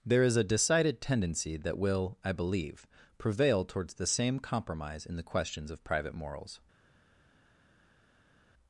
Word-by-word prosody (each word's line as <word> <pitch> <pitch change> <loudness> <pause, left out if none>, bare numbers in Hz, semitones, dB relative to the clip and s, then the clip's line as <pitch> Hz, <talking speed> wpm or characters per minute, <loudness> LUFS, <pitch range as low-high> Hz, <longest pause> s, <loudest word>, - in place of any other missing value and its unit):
There 125 +2 +6
is 125 -2 +5
a 115 - +5
decided 115 - +4
tendency 85 - -1
that 75 - -4
will, 95 +1 -1
I 95 - 0
believe, 90 -3 -4 0.3
prevail 110 -3 +3
towards 95 -3 -6
the - - -5
same 125 +2 +2
compromise 80 - -6
in 85 - -8
the 85 - -7
questions 80 -3 -4
of 80 - -12
private - - -2
morals. - - -10
95 Hz, 140 wpm, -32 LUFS, 85-120 Hz, 0.3 s, There